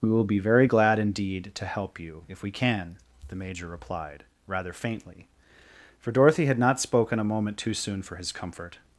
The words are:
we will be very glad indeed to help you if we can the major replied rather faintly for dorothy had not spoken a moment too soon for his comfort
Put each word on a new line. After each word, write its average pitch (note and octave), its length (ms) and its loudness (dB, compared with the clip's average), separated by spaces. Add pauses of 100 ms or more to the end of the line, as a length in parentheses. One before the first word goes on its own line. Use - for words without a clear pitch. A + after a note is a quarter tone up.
we A2 80 2
will A2+ 140 4
be G2+ 160 2
very A2+ 260 6
glad A2 340 6
indeed G2 580 -2
to G2+ 100 -8
help F#2+ 340 -8
you D#2+ 280 -14
if F#2+ 140 -14
we G2+ 100 -6
can G2 440 -2 (320)
the G2 80 -12
major F#2 320 -8
replied E2 560 -10 (240)
rather F#2 240 -4
faintly - 560 -8 (720)
for - 100 -6
dorothy D3 360 6
had C3 120 2
not B2+ 220 4
spoken A#2 400 2
a G#2+ 40 -2
moment G#2 340 -2
too A2 160 -4
soon G2+ 280 -6
for F2 140 -14
his F2+ 160 -8
comfort F2 480 -12 (180)